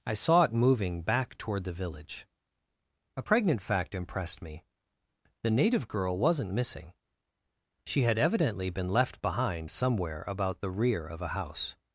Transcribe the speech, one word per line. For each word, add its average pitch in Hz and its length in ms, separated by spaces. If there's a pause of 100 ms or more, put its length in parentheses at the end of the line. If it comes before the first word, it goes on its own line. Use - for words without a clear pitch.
I 113 120
saw 165 280
it 131 80
moving 113 520
back 123 340
toward 98 260
the 90 80
village. 82 540 (880)
A 135 60
pregnant 190 420
fact 92 320
impressed 90 480
me. 78 220 (800)
The 113 80
native 139 380
girl 92 280
wasn't 120 360
missing. 80 400 (920)
She - 180
had 113 140
evidently 120 520
been 92 200
left 117 320
behind 92 500
somewhere 90 600
about 95 320
the 95 100
rear 98 360
of 82 160
a 85 60
house. 82 480 (180)